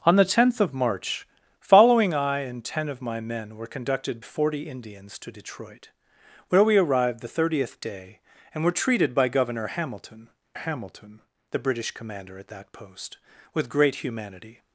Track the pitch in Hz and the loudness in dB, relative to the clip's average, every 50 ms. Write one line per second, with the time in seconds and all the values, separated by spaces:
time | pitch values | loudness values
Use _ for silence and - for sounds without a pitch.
0 | - 170 180 196 190 185 - 233 247 254 233 - 208 147 131 131 127 117 101 92 | 6 6 6 6 4 4 4 4 4 4 4 2 0 0 2 0 0 0 0 -2
1 | - - - - - _ _ _ _ _ _ _ _ - 196 196 226 240 240 233 | -4 -8 -8 -8 -10 _ _ _ _ _ _ _ _ 8 10 10 10 8 6 4
2 | 214 185 160 143 143 139 139 143 139 127 123 123 113 - - 156 156 151 135 127 | 4 2 0 0 0 0 -2 -2 -4 -6 -8 -8 -10 -6 -4 -4 -4 -4 -6 -6
3 | 131 120 113 113 113 113 117 113 110 104 110 107 113 - - 139 117 135 135 131 | -6 -6 -4 -4 -4 -6 -6 -6 -8 -10 -10 -12 -12 -10 -8 -8 -4 -2 -4 -2
4 | - 139 123 113 - - - - 151 156 151 143 156 160 131 131 110 110 101 98 | -2 -6 -6 -6 -10 -12 -4 -2 -2 -2 -2 -4 -8 -10 -12 -12 -12 -12 -14 -14
5 | 98 101 - - - 120 104 104 98 - - - 110 104 104 - - - _ _ | -16 -16 -16 -14 -14 -14 -14 -14 -16 -16 -14 -14 -14 -16 -16 -20 -20 -20 _ _
6 | _ _ _ _ _ - - - _ _ 180 185 214 220 214 202 180 147 135 127 | _ _ _ _ _ -20 -20 -20 _ _ 4 6 6 6 6 4 6 4 4 2
7 | 123 123 117 113 123 117 - - 160 165 156 143 127 - - _ - 113 104 95 | 2 2 -2 -4 -12 -6 -2 -2 0 0 0 -2 -2 -2 -6 _ -10 -10 -10 -10
8 | 92 95 98 _ _ _ _ _ _ _ - 156 160 170 175 - - 262 247 208 | -14 -18 -20 _ _ _ _ _ _ _ -8 -2 0 0 0 0 0 0 2 2
9 | 170 131 123 135 127 127 120 135 127 120 117 117 110 104 - 175 165 139 113 101 | 2 2 2 2 0 2 2 0 0 0 -2 -6 -6 -6 -6 -6 -6 -6 -8 -12
10 | - - 113 113 113 _ _ _ _ _ _ - - 165 156 131 101 92 - - | -14 -18 -20 -20 -20 _ _ _ _ _ _ -10 -8 -6 -6 -6 -8 -12 -14 -18
11 | - 107 107 110 _ _ _ _ _ _ - 135 120 131 123 117 113 - - - | -20 -20 -20 -20 _ _ _ _ _ _ -6 -2 0 0 -2 -2 -4 -8 -10 -10
12 | 120 110 104 98 92 92 92 95 98 - 107 98 101 _ - - 110 95 95 - | -12 -10 -10 -12 -12 -12 -14 -16 -14 -14 -16 -16 -16 _ -18 -18 -18 -18 -16 -16
13 | - - - _ _ _ - - - _ _ 160 139 123 - 143 147 143 135 - | -16 -16 -16 _ _ _ -20 -20 -20 _ _ -4 -4 -2 2 2 2 2 2 -2
14 | - 131 113 113 107 101 95 90 - 110 117 _ _ _ | -8 -6 -6 -8 -10 -10 -14 -16 -18 -20 -20 _ _ _